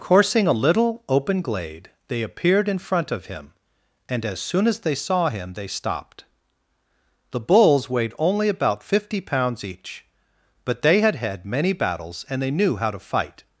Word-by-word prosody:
Coursing 205 +2 +5
a - - +5
little 225 - +2
open 180 +8 +1
glade, 90 - -7 0.2
they 120 -3 -3
appeared 185 - +2
in 195 -2 0
front 175 -4 -2
of - - -5
him - - -12 0.6
and 120 -3 -3
as 100 -4 -4
soon 185 +4 0
as 225 -2 +2
they 160 -9 -1
saw 175 +4 +1
him 90 -6 -8
they 100 +1 -8
stopped. - - -6 1.0
The 125 - -4
bulls 145 - +6
weighed 120 -3 -1
only 205 +6 +2
about 200 - 0
fifty 210 0 -1
pounds 125 - -2
each, 95 -2 -11 0.6
but 120 -1 -3
they 165 +9 +6
had 220 -1 +4
had 100 -6 -6
many 145 - 0
battles 85 - -4
and 135 0 -4
they 135 - -1
knew 185 +7 +1
how 110 - -1
to 100 -2 -8
fight. - - -4
140 Hz, 175 wpm, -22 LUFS, -, 1.0 s, bulls